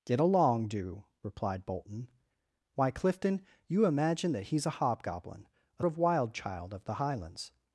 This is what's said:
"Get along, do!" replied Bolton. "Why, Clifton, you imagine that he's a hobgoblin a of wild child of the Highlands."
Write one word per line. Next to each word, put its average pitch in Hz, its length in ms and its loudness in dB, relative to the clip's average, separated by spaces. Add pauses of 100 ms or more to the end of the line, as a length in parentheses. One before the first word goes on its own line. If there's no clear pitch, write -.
"Get 131 140 2
along, 143 500 4
do!" 98 360 -6 (160)
replied 95 420 -4
Bolton. 104 460 -8 (640)
"Why, 131 160 2
Clifton, 190 560 0 (220)
you 202 180 4
imagine 160 460 2
that 101 160 -4
he's 151 180 0
a 156 140 -4
hobgoblin 101 720 -2 (280)
a - 80 -4
of 160 120 0
wild 165 360 2
child 92 400 -8
of 95 120 -12
the 110 80 -4
Highlands." 120 580 -6 (220)